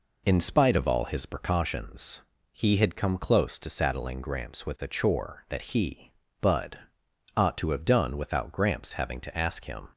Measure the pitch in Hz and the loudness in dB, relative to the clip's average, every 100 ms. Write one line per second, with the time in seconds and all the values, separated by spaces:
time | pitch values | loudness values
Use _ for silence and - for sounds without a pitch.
0 | _ _ - 92 - - 135 85 65 62 | _ _ 4 4 6 6 6 4 2 0
1 | 57 78 - 82 - 87 80 62 - - | 0 -4 -4 -8 -2 0 0 -6 -8 -4
2 | - - _ _ _ - 107 101 101 - | -2 -4 _ _ _ -2 2 4 2 2
3 | 98 90 - 113 73 - - - 71 65 | -2 0 2 2 2 -4 -4 0 0 0
4 | 64 65 69 69 57 - - 67 69 - | -6 -6 -6 -6 -6 -8 -8 -6 -6 0
5 | 110 71 50 - _ 69 - 117 82 - | 0 0 -4 -14 _ -8 -2 -2 -2 -6
6 | - _ _ _ 101 76 - - - _ | -20 _ _ _ 0 2 -4 -16 -20 _
7 | _ _ _ - 98 - 80 69 80 123 | _ _ _ 2 2 2 -2 0 2 2
8 | 65 71 73 71 55 - 104 78 - - | 2 -4 -4 -4 -4 0 0 0 -4 -4
9 | 65 62 - 82 85 - - 53 50 | -6 -6 -8 -4 -2 -2 -4 -12 -12